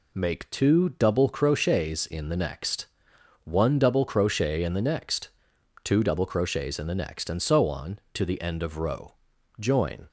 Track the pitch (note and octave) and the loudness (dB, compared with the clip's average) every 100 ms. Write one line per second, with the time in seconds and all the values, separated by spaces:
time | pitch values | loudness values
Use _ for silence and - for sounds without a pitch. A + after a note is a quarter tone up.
0 | _ G2 F2 E2 - - C3+ E3 F3+ - | _ -4 -2 -2 -8 2 4 6 2 4
1 | A2 A2 C3+ - D3 C#3+ - A#2 D#2+ D#2+ | 4 4 2 2 2 2 2 2 0 -6
2 | - D#2+ D2+ F2 D#2+ - - - - _ | -6 -6 -4 -2 -2 -4 -8 -8 -10 _
3 | _ _ _ _ - F2 A#2 C#3+ C3 C3 | _ _ _ _ -2 2 4 4 4 4
4 | - G#2 G#2 - D2+ D#2 F2 F2+ B2 D#3+ | 0 2 2 2 0 0 -2 0 -2 -4
5 | - - - _ _ _ _ _ - G#2 | -4 -6 -6 _ _ _ _ _ 0 2
6 | G#2 D#2+ F#2 F2+ F2+ - C#2 - D#2 F#2 | 2 0 -2 -2 -2 -4 -4 -6 -4 -4
7 | - - - E2+ - D#3 F2 C2+ D2+ G2+ | -6 -8 -6 -6 2 2 2 -2 -8 -12
8 | _ - F2+ F#2 F2 E2 E2 D2+ D#2+ C2 | _ -4 -4 -2 -4 -4 -6 -4 -6 -6
9 | - _ _ _ _ - A2 C3+ D#2+ G1+ | -12 _ _ _ _ -6 0 0 0 -6
10 | - | -14